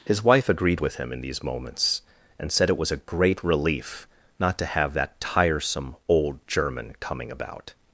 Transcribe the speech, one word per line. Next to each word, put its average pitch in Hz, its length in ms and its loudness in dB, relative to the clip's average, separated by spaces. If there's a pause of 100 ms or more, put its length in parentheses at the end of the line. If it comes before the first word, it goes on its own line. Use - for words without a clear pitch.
His 104 180 0
wife 127 260 6
agreed 87 320 2
with 73 160 -2
him 62 160 -8
in 64 100 -8
these 65 220 -8
moments, 62 580 -4 (380)
and 82 120 -6
said 92 180 2
it 82 80 2
was 80 140 0
a 78 60 -2
great 92 460 2
relief 78 640 0 (320)
not 92 180 2
to - 80 -2
have 76 280 0
that 71 260 -4
tiresome 76 760 0 (120)
old 73 400 2
German 62 520 -4
coming - 300 -8
about. - 440 -12 (200)